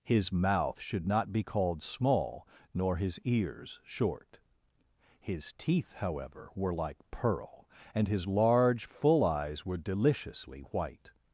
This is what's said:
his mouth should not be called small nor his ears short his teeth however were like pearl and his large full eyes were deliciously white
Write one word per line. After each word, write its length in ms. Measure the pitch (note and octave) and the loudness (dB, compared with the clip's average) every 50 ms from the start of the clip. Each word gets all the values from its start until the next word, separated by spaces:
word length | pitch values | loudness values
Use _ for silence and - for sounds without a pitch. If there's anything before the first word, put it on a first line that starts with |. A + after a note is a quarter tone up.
| _ | _
his 280 | - A#2+ A2 F#2+ - | 4 4 4 4 2
mouth 480 | F#2 F2 F2+ F#2+ G2 F2+ D2+ C2+ - - | 2 2 4 4 4 2 2 0 -2 -6
should 280 | - - - F#2+ D#2+ | -10 -6 -4 -2 0
not 260 | F#2+ G2+ A2 G#2 G2+ | 2 0 0 0 0
be 120 | G2 A2 G2+ | -2 -2 -2
called 400 | - - G#2 F#2 F2+ E2+ D#2 - | 0 0 0 0 0 0 -4 -8
small 640 | - - - B2+ C3+ C3+ F#2+ C#2 A1+ B1 - - _ - - - _ - | -12 -4 -2 2 2 2 2 0 -2 -8 -12 -16 _ -20 -20 -20 _ -4
nor 220 | F2+ F#2 F#2 F2+ | -2 0 0 0
his 240 | E2+ G2 F#2 - - _ | 0 -2 -2 -4 -4 _
ears 560 | B2+ A#2+ A#2 G2 D2+ - - - - - - _ | 0 0 0 0 -2 -4 -10 -16 -18 -18 -20 _
short 560 | - - - B2 F#2+ D2+ - - _ - - _ _ _ _ _ _ _ _ _ _ _ _ _ _ _ _ | -16 -4 -2 0 0 0 -4 -14 _ -20 -20 _ _ _ _ _ _ _ _ _ _ _ _ _ _ _ _
his 320 | _ - F#2+ D#2 - - - | _ -6 -6 -6 -8 -12 -16
teeth 400 | - - - E3+ F3+ - - - | -8 -2 0 0 0 0 -4 -8
however 560 | - G#2 F2+ D#2+ C#2 C2+ C2+ - - - - - | -6 -6 -4 -4 -6 -8 -10 -14 -16 -18 -12 -6
were 180 | F#2 F#2+ F#2 F2 | -2 -2 -2 0
like 240 | E2 D#2+ D2+ D2 _ - _ | -2 -4 -6 -6 _ -14 _
pearl 560 | - - - A#2 F#2+ C2 - - - - - _ _ - - - - | -8 -2 0 0 0 0 -4 -12 -18 -20 -20 _ _ -20 -20 -4 -2
and 140 | A2 G#2+ | 0 0
his 180 | F#2+ G#2+ F#2+ E2+ | 2 0 0 0
large 600 | G2 F#2+ G#2 A2 A2+ A#2+ B2 B2 B2 B2 A#2 - | 0 2 4 4 6 6 6 6 4 2 0 -6
full 380 | - - - - D3 E3 D#3 A2 | -14 -10 2 4 4 6 6 4
eyes 420 | E2+ D#2 D2+ D2 D2+ D2+ D2 - | 2 2 0 -2 -4 -6 -6 -6
were 120 | F#2+ F#2 | -6 -6
deliciously 840 | E2+ D2+ G2+ F#2+ G2 A2+ D3 C#3+ - - E2+ F2 - - - C2 C#2 C2+ - | -4 -4 -4 -2 2 2 2 2 2 -6 -12 -12 -14 -14 -14 -14 -16 -12 -6
white 400 | - F#2+ E2 C#2+ C2 _ _ - _ _ _ _ | -4 -4 -4 -4 -8 _ _ -20 _ _ _ _